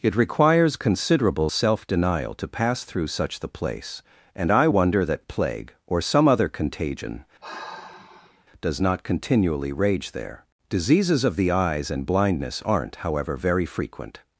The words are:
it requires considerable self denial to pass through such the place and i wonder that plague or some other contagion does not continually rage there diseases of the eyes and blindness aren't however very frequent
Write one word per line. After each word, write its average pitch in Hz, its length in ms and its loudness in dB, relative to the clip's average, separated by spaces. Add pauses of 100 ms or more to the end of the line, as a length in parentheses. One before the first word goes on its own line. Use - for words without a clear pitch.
it 104 140 2
requires 156 600 4
considerable 92 720 2
self 110 380 0
denial 85 480 0
to - 120 -8
pass 117 380 -2
through 80 240 -4
such - 320 -4
the - 80 -8
place - 520 -8 (340)
and 90 160 -2
i 135 180 6
wonder 95 380 4
that 73 220 -4
plague 58 460 -4 (140)
or 87 160 0
some 151 240 4
other 113 220 4
contagion 69 760 -6 (1300)
does 80 200 -2
not 92 240 0
continually 82 680 0
rage 92 400 -2
there - 340 -12 (220)
diseases 135 560 2
of 98 120 0
the 90 160 2
eyes 82 400 0
and 67 140 -4
blindness 87 600 0
aren't 82 300 -2
however 76 400 -4
very 87 300 0
frequent - 560 -10 (180)